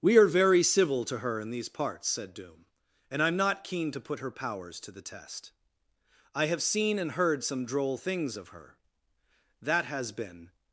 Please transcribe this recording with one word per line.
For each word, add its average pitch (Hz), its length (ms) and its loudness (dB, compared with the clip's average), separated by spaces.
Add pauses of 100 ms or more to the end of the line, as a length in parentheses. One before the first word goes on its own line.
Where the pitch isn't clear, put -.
"We 214 160 8
are 214 100 10
very 180 360 6
civil 139 420 2
to 123 140 -6
her 113 200 -2
in 107 120 -6
these 120 180 -6
parts," 110 380 -6
said 95 260 -6
Doom, 87 320 -16 (460)
"and 139 100 -2
I'm 165 160 2
not 196 260 0
keen 165 280 -4
to 131 100 -8
put 135 180 -6
her 127 120 -8
powers 95 480 -8
to - 120 -14
the 92 120 -16
test. - 480 -16 (840)
I 151 140 0
have 160 160 0
seen 214 340 0
and 170 140 -2
heard 151 320 2
some 127 240 -4
droll 135 300 -2
things 151 420 -4
of 90 120 -14
her." 82 280 -20 (840)
"That 160 220 0
has 131 300 -6
been 87 380 -12 (220)